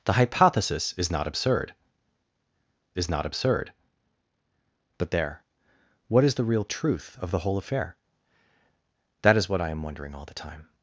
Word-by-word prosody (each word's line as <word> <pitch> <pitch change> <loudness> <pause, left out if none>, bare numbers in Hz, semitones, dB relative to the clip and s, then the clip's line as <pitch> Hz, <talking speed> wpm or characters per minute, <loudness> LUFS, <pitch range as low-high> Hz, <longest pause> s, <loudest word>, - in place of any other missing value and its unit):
"The - - +3
hypothesis 125 - +4
is 90 0 -1
not 75 -2 -2
absurd 75 - -1 1.2
is 90 0 -2
not 75 -2 -2
absurd! 75 - -1 1.3
But - - -4
there! - - -2 0.6
What 125 +5 +5
is 140 -4 +4
the 125 - -1
real 110 -2 +1
truth - - -3
of - - -6
the - - 0
whole 100 0 -2
affair? 100 - -4 1.2
That 105 +1 +7
is 100 -2 +1
what 95 -2 0
I 85 - -2
am 80 0 -7
wondering 70 -1 -10
all 70 +1 -13
the - - -18
time. 80 0 -13
90 Hz, 155 wpm, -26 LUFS, 75-110 Hz, 1.3 s, That